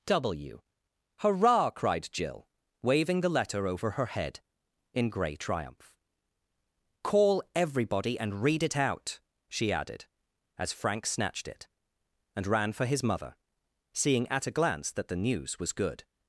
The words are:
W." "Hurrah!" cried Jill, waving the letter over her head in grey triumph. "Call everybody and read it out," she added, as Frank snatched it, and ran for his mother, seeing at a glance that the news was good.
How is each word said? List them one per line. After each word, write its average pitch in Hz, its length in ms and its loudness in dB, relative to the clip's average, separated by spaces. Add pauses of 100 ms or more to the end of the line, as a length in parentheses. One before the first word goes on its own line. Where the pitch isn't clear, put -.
W." 87 540 -2 (600)
"Hurrah!" 202 500 4
cried 90 420 0
Jill, 67 360 -6 (340)
waving 156 400 2
the 180 80 2
letter 104 380 0
over 92 240 -2
her 123 160 -2
head 78 320 -6 (540)
in 120 160 0
grey 87 260 -2
triumph. 78 640 -6 (1040)
"Call 202 400 4 (120)
everybody 123 640 0
and 101 240 -2
read 151 200 4
it 156 120 -2
out," 131 440 -2 (280)
she 107 240 -2
added, - 340 -4 (520)
as - 160 -4
Frank 107 320 -2
snatched - 420 -4
it, - 200 -14 (680)
and 95 120 -4
ran 107 260 2
for 131 120 -4
his 127 180 -2
mother, 87 320 -4 (580)
seeing 127 340 2
at - 200 -2
a 127 40 -4
glance 131 400 -2
that - 160 -6
the 92 80 -4
news 90 440 -2
was - 140 -4
good. - 320 -4 (240)